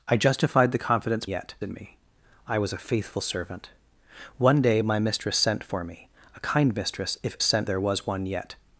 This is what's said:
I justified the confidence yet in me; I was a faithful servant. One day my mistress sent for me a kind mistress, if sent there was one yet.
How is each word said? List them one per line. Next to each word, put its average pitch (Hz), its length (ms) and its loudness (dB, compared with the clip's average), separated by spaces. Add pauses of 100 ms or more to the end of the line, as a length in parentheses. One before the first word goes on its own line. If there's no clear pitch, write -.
I 123 100 2
justified 131 540 4
the 131 60 -2
confidence 113 480 -2
yet 95 380 -8
in 95 120 -6
me; - 240 -16 (500)
I 113 100 0
was 101 140 0
a 90 140 -10
faithful 107 360 -2
servant. - 480 -8 (680)
One 135 240 6
day 110 200 4
my 107 160 2
mistress 107 380 -2
sent 107 260 0
for 90 220 -6
me 85 240 -14 (280)
a - 40 -18
kind 143 340 2
mistress, 95 480 -6
if 110 200 -6
sent 104 260 0
there 95 160 -2
was 98 260 -2
one 95 200 -2
yet. 92 300 -6 (240)